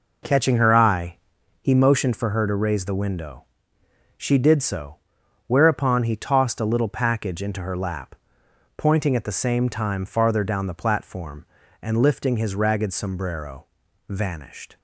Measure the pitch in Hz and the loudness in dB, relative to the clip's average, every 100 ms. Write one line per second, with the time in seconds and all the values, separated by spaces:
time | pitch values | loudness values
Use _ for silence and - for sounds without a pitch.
0 | _ _ - 139 135 117 113 113 113 90 | _ _ 0 0 2 4 6 6 6 2
1 | 87 - _ _ _ _ - 131 131 143 | -4 -10 _ _ _ _ 2 4 6 4
2 | 131 117 110 110 104 101 107 104 92 98 | 2 -2 -2 0 0 0 0 0 -2 -2
3 | 101 92 76 64 _ _ _ _ _ _ | -2 -4 -8 -14 _ _ _ _ _ _
4 | _ _ - 139 135 156 - 85 71 - | _ _ 0 2 4 4 0 -6 -8 -16
5 | _ _ _ _ _ 131 160 - 135 123 | _ _ _ _ _ 4 4 4 0 0
6 | 117 110 - 135 127 - 110 117 110 - | 0 -4 0 2 2 -2 -2 0 -2 -2
7 | 120 113 101 85 101 98 90 90 92 78 | -2 -2 -4 -6 -6 -6 -6 -4 -4 -6
8 | 65 - _ _ _ _ _ - 151 156 | -12 -20 _ _ _ _ _ -2 2 2
9 | 147 123 107 - 123 120 123 107 107 98 | 2 -2 -2 -4 -2 0 -2 -2 -2 -2
10 | 95 113 113 107 101 98 98 85 113 107 | -2 0 2 2 -2 -2 -4 -4 -2 -2
11 | - 95 80 71 - _ _ _ 110 113 | -4 -10 -10 -12 -16 _ _ _ -4 2
12 | 135 143 135 117 113 98 107 110 104 - | 2 0 -2 -2 -2 0 0 0 -2 -4
13 | 98 92 92 82 73 67 _ _ _ _ | -6 -4 -6 -6 -8 -14 _ _ _ _
14 | - 98 98 82 67 - - - | -10 -6 -4 -6 -14 -18 -20 -20